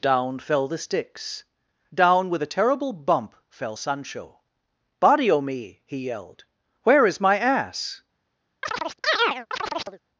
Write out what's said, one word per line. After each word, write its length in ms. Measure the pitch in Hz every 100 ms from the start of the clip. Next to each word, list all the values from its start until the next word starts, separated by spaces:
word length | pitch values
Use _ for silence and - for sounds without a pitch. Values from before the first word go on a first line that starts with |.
Down 380 | 139 131 127 131
fell 280 | - 147 135
the 120 | 165
sticks; 640 | - 185 - - - - _ _ _ _ _
down 360 | 156 180 180 185
with 120 | 170
a 120 | 147
terrible 400 | - 226 277 277
bump 420 | 180 143 156 107 _ _
fell 280 | - 120
Sancho. 680 | 107 147 143 135 120 76 _ _ _ _ _ _ _
"Body 300 | 190 302 240
o' 100 | 151
me!" 400 | 139 131 101 90
he 220 | _ 135 127
yelled, 360 | 110 90 - _ _ _ _
"where 240 | - 285 220
is 140 | 156
my 180 | 196 202
ass?" 640 | 240 254 98 - - - _ _ _ _ _ _ - - 320 - 571 427 453 254 233 508 - 302 - 190 _